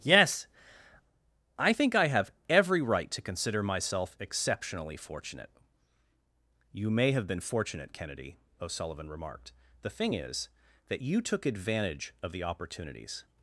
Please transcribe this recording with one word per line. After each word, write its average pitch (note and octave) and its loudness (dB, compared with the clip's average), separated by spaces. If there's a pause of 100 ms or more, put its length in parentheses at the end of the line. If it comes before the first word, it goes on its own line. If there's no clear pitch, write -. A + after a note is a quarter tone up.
"Yes, F3 6 (1080)
I F#3+ 4
think B3 4
I F#3 6
have A#2+ 2 (180)
every F3+ 6
right G#2+ 2
to - -6
consider G#2 -2
myself F#2+ -2
exceptionally E2+ -4
fortunate." - -12 (1200)
"You G#2 -2
may B2 4
have A#2 0
been F2+ -2
fortunate, F#2+ -4
Kennedy," C#2 -12 (240)
O'Sullivan D#2+ -8
remarked. D#2 -12 (280)
"The G#2 -6
thing G#3+ -2
is, C2+ -6 (400)
that G#2 -4
you G3 0
took G3+ -2
advantage G2+ -2
of F2+ -6
the F2+ -6
opportunities. E2 -8 (180)